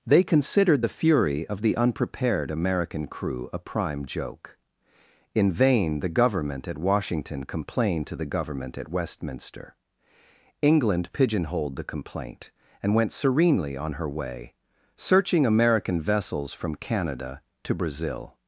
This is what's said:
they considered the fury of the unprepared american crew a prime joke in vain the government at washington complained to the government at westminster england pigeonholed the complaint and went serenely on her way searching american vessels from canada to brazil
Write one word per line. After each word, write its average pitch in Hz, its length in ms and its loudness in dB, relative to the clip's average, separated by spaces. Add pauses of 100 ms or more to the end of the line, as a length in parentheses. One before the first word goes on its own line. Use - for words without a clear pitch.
they 156 180 6
considered 165 580 4
the 113 160 -2
fury 98 520 2
of 104 140 -6
the 107 140 2
unprepared 117 760 0
american 82 560 0
crew 65 460 -6
a 87 60 -6
prime 76 460 -4
joke - 520 -8 (800)
in 101 160 4
vain 92 480 2
the 90 100 -2
government 85 600 0
at 76 100 -8
washington 82 640 -2
complained 82 640 -2
to 87 80 -8
the 76 100 -6
government 71 520 -6
at 69 140 -8
westminster - 840 -8 (840)
england 123 500 4
pigeonholed 85 640 0
the 78 80 -6
complaint 69 680 -10 (300)
and 104 140 2
went 113 180 2
serenely 127 640 2
on 76 160 -4
her 76 160 -4
way 64 440 -8 (420)
searching 185 500 2
american 110 560 4
vessels 87 520 -2
from 78 240 -4
canada 71 640 -4 (240)
to 113 100 -2
brazil 71 600 -4 (120)